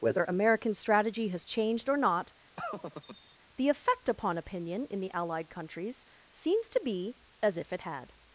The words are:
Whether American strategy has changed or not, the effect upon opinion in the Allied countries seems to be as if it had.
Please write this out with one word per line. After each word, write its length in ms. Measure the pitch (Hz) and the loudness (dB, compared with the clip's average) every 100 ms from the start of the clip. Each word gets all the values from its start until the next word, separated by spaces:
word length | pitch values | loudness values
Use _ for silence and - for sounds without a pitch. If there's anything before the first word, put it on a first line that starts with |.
Whether 220 | 113 185 | 4 2
American 500 | 175 180 220 220 226 | 2 4 4 4 2
strategy 560 | 202 - 208 214 214 220 | -2 4 4 4 -2 -2
has 160 | 180 | -4
changed 460 | - - 220 226 269 | -4 0 2 0 0
or 80 | 285 | 2
not, 340 | 233 175 - - - - 679 - 156 151 - 214 - - - - | 2 2 -2 -14 -16 -10 -8 -8 -10 -12 -16 -18 -20 -20 -18 0
the 120 | 269 | 2
effect 400 | 294 - 494 - | 4 2 2 0
upon 300 | 226 202 170 | 0 0 -2
opinion 480 | - 180 170 190 277 | -4 -6 -4 -4 -4
in 120 | 202 | -4
the 120 | 185 | -4
Allied 380 | 175 170 160 160 | -2 -2 -2 -4
countries 560 | - 160 - 202 254 - - - | -10 -10 -8 -8 -8 -14 -20 -14
seems 360 | - 311 427 453 | -4 0 2 2
to 120 | 494 | 0
be 340 | 294 185 190 - - - | 0 -2 -4 -8 -20 0
as 160 | 208 170 | 0 0
if 160 | 151 | -6
it 80 | 180 | -6
had. 340 | 175 143 123 - - | -6 -8 -10 -20 -20